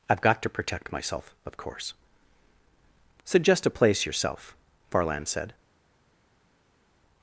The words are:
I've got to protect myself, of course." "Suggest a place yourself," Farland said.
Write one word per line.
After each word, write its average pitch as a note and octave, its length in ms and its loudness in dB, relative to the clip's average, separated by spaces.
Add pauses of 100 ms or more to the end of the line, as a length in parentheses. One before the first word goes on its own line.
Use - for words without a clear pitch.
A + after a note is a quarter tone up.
I've G#2 120 2
got A2 200 4
to - 80 -4
protect - 420 -6
myself, - 440 -8 (100)
of - 120 -12
course." - 360 -12 (1300)
"Suggest F3+ 440 4
a - 20 4
place - 340 2
yourself," - 520 -6 (340)
Farland D#2 380 0
said. E2+ 260 -6 (1700)